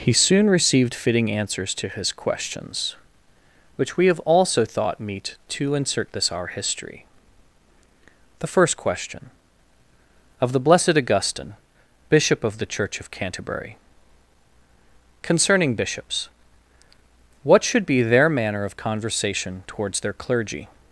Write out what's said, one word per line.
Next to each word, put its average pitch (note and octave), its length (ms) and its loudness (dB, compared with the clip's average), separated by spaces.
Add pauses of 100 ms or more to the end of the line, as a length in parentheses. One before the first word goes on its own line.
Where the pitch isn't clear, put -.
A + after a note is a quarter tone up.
He B2 120 2
soon G3+ 360 4
received C3+ 460 4
fitting A#2 340 2
answers G#2 460 -4
to - 120 -6
his - 240 -6
questions, - 840 -6 (800)
which - 220 -4
we F3+ 100 4
have F3 140 2
also E3+ 440 2
thought G#2+ 340 -4
meet G2+ 360 -8 (140)
to C#3+ 260 -4
insert C3+ 360 -4
this - 200 -2
our F2 160 -6
history: - 580 -8 (1300)
The D#3+ 80 -6
First - 300 2
Question - 520 -6 (1120)
of B2+ 120 0
the C3+ 60 2
blessed D#3+ 380 4
Augustine, G2+ 560 -2 (540)
Bishop D3+ 380 2
of G#2+ 140 -4
the G#2 60 -4
Church - 360 -6
of - 100 -16
Canterbury., - 640 -10 (1500)
Concerning E3+ 540 2
bishops, - 540 -6 (1120)
what F3 220 6
should A#3 200 2
be C3 200 2
their B2 260 6
manner G#2+ 340 0
of G2 120 -6
conversation G#2 920 -4
towards - 360 -6
their G#2 120 -4
clergy? A2+ 560 -4 (220)